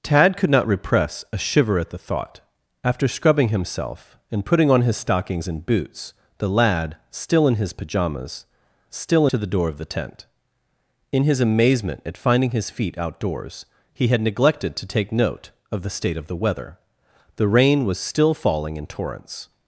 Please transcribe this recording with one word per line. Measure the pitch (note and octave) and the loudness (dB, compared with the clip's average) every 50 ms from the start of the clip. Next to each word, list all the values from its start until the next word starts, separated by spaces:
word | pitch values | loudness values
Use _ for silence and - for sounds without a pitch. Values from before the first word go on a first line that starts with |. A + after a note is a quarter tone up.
| - | 0
Tad | - D3 C#3+ D#3+ G3 F#3 | 4 4 6 6 4 4
could | - - D#3 | 0 0 4
not | C#3+ B2+ - | 4 2 4
repress | A2 G2+ F#2 - - - G#2 D#2+ C#2+ - - - _ | 2 0 -2 0 0 2 2 2 0 -4 -12 -12 _
a | - | -8
shiver | F#2+ - - - D3+ B2+ A2 G2+ | -6 -6 2 2 2 2 4 2
at | F2 E2 - | 0 0 -4
the | - | -8
thought. | F2+ - - G2 C2+ - - - - _ _ _ _ _ _ _ _ - | -14 -6 -6 -4 -4 -4 -8 -14 -20 _ _ _ _ _ _ _ _ -4
After | B2 B2 - C#3+ | -4 -2 0 -2
scrubbing | B2 - - - D#3+ D3+ D3 B2+ G#2+ | -2 -2 2 2 2 2 4 2 0
himself | A2 G2 F2+ - - - C#2+ A1+ - - - - - _ _ _ | 0 -2 -2 -4 -6 -6 -8 -8 -10 -12 -16 -20 -20 _ _ _
and | - G2+ G2 | -6 -6 0
putting | - E3+ E3 D#3+ C#3+ | 0 2 2 4 4
on | C3 B2+ | 4 4
his | A#2+ A#2+ G#2+ | 4 2 0
stockings | - - - G#2 F#2 F#2 - F#2+ E2+ D#2+ | -2 -2 0 0 0 0 -2 -6 -4 -4
and | F#2 E2 D#2 D#2+ | -6 -6 -6 -2
boots | - A#2 F#2+ C#2+ - _ - - - _ _ _ _ _ _ | 0 0 0 0 -4 _ -14 -14 -14 _ _ _ _ _ _
the | G#2+ F#2+ | -4 -2
lad, | G2 A2 A#2 A2 F#2 E2 E2 D#2+ D2+ _ _ _ | 2 2 2 2 2 0 -2 -6 -8 _ _ _
still | - - - - E3+ E3 D3+ | -12 -12 -4 0 2 4 4
in | C#3 A#2+ | 2 2
his | G#2 G#2+ F2 | 0 -2 -4
pajamas, | - - F#2 D#2 - G2 F2+ E2 D2 C2 C2 D2+ - - - _ _ _ _ _ _ _ _ _ | -6 -10 -10 -4 -2 -2 -2 -2 -4 -6 -10 -10 -12 -16 -16 _ _ _ _ _ _ _ _ _
still | - - - - E3+ D#3+ D3+ C3+ | -12 -12 -4 0 2 4 4 4
to | C3 | 2
the | A2 G#2 | 0 -2
door | F2 G2+ F#2 E2+ D#2+ | -2 0 0 0 -2
of | D2+ | -4
the | D2 D#2 | -6 -10
tent. | - - - C#2 - - - - _ _ _ _ _ _ _ _ _ _ _ _ _ _ _ _ _ | -8 -6 -8 -8 -8 -12 -20 -20 _ _ _ _ _ _ _ _ _ _ _ _ _ _ _ _ _
In | - C3 C#3 | 0 2 2
his | D3+ C#3+ B2+ | 2 2 2
amazement | B2 A2 A2 A2 A2+ B2+ C3+ A#2+ G#2+ F2+ C#2+ - _ | 2 2 4 4 4 4 4 2 0 -6 -6 -6 _
at | - F2+ | -12 -12
finding | - - B2+ A#2+ B2+ C3 B2 | -2 0 2 2 2 2 0
his | A#2 A#2 G2+ - | -2 -4 -4 -4
feet | - - A2+ F2 - | -4 -4 -4 -4 -4
outdoors | F2 E2+ E2 D#2 _ - F#2+ D#2+ A#1+ G1+ - - - - _ _ _ _ _ | -4 -6 -6 -6 _ -6 -4 -4 -4 -8 -10 -14 -16 -20 _ _ _ _ _
he | _ - C3 A2+ | _ -2 0 2
had | B2 A2 | 2 2
neglected | A2 A2 G2+ A#2 B2+ D3+ D#3 - - E2 D2 | 0 -2 0 2 2 2 2 0 -6 -6 -6
to | - - | -8 -12
take | - - A#2 G2+ - | -2 -2 -2 -2 0
note | A2+ A2+ A#2 F2 B1 - - - _ _ _ _ | 0 0 0 0 -2 -6 -14 -20 _ _ _ _
of | - G2 | -8 -6
the | F2 G2+ | -6 -6
state | - - - G2 D#2+ | -6 -4 -4 -2 -4
of | D#2+ D2+ - | -4 -6 -8
the | F2+ | -6
weather. | E2+ G#2+ G#2+ F2+ C#2+ A#1+ - E2 _ _ _ _ _ _ _ _ _ _ _ _ | -2 -2 -2 -2 -4 -8 -14 -16 _ _ _ _ _ _ _ _ _ _ _ _
The | - A2 | -2 0
rain | G2+ G#2 A#2+ C3 C#3 C#3+ C#3+ B2+ | 4 4 6 6 6 4 4 2
was | G2+ F#2 - | 0 0 -2
still | - - - - D3+ D#3+ D#3 | -4 -4 2 2 2 2 2
falling | - - - D#2+ D2+ D2+ D#2 D#2 D2+ | 2 0 0 0 0 -4 -4 -6 -8
in | D2 | -8
torrents. | - - - F#2 D2 A1 G1+ - - - - - _ _ _ _ | -10 -8 -8 -6 -6 -8 -10 -14 -16 -16 -16 -16 _ _ _ _